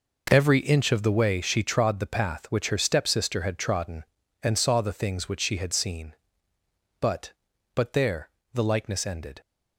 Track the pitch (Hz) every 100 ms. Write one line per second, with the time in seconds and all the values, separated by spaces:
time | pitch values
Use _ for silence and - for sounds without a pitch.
0 | _ _ - 135 147 135 - 147 - 113
1 | 110 104 110 92 - 113 98 - 110 101
2 | 101 - 98 80 - 110 - 104 - 151
3 | - 113 - 101 95 90 - 95 85 82
4 | - _ _ _ 113 110 - 117 104 -
5 | 107 92 - 98 - 95 92 - 98 82
6 | 80 - _ _ _ _ _ _ _ _
7 | 120 87 - _ _ _ _ - 120 143
8 | 131 80 - _ _ 123 107 110 - 95
9 | 101 85 80 69 _ _ _